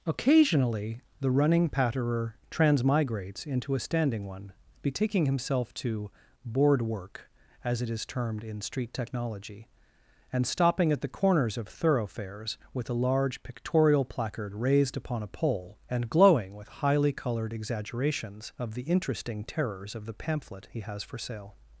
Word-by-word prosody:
Occasionally, 135 - +4 0.2
the 135 - +1
running 155 +6 +4
patterer 120 -4 -1
transmigrates 135 - +2
into 135 -1 -2
a - - 0
standing 135 -8 0
one, 95 0 -11 0.3
betaking 180 +4 +1
himself 135 -2 -1
to 110 -4 -4 0.3
"board 135 +2 +4
work," 110 -4 -6 0.3
as 120 0 -1
it 120 - -3
is 115 -1 -4
termed 115 -4 -4
in 110 -2 -8
street 125 +2 -5
technology, 115 -4 -6 0.6
and 125 -1 +1
stopping 170 +1 +4
at 150 - 0
the 140 - -2
corners 145 - +2
of 115 -4 -6
thoroughfares 110 - -1 0.2
with 125 -2 -5
a 120 - -1
large 130 +2 +1
pictorial 145 +3 +3
placard 110 -4 -6
raised 135 +4 +3
upon 120 -3 -4
a 105 - -6
pole, 105 - -3
and 120 -2 -2
glowing 155 - +6
with 105 +2 -14
highly 145 +1 +2
coloured 115 -4 -3
exaggerations 110 0 -4
of 120 -3 -5
the 125 +2 -6
interesting 130 - -1
terrors 105 -7 -4
of 110 -2 -9
the 115 - -8
pamphlet 140 -10 -6
he 115 - -7
has 105 -1 -7
for 125 - -10
sale. 105 -4 -9
120 Hz, 150 wpm, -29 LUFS, 110-140 Hz, 0.6 s, glowing